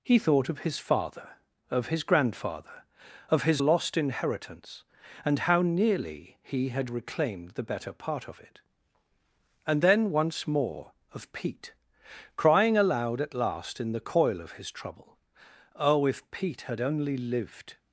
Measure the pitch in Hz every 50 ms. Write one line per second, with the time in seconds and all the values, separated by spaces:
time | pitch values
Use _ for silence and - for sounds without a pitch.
0 | _ - 247 226 - 165 147 139 131 - 151 - - 165 147 - - - 147 110
1 | 87 76 - - - - - _ _ _ _ _ _ _ 127 127 120 - 160 160
2 | - - 180 151 135 117 - - - 98 82 78 - - - - _ _ _ _
3 | - - - - - - 160 143 - 156 156 139 139 143 165 170 - - - 170
4 | 151 139 120 - - 151 113 85 - - 82 82 - - - - _ _ _ _
5 | - - - - - 147 147 127 - - 175 175 180 175 170 175 214 226 202 156
6 | 101 80 76 76 85 - _ _ _ - - 127 127 131 120 135 131 120 120 120
7 | - - - - 156 120 101 90 87 87 - - 117 - 110 95 - 98 98 _
8 | - - 151 135 - - - - - - _ - _ _ _ _ _ _ _ _
9 | _ _ _ _ _ _ _ _ _ _ _ _ _ - 156 147 165 180 202 220
10 | 226 208 151 151 156 165 - - - 151 151 147 127 95 78 - - - _ _
11 | _ _ - 123 - _ - - - 131 - _ - - _ _ _ _ _ _
12 | _ - - - - - _ - - 156 156 185 220 226 220 214 202 185 143 120
13 | 120 117 117 123 139 - - 123 120 101 80 82 - - - - 117 113 110 113
14 | _ - - 170 156 123 101 85 82 - - - 95 - - - - 92 82 -
15 | - _ _ _ _ _ _ _ - - - _ _ _ _ - 147 143 151 147
16 | 143 139 127 - _ _ - - 196 180 135 - - - 120 110 120 139 156 151
17 | 147 143 139 127 123 120 123 123 107 - - - - - - _ _ _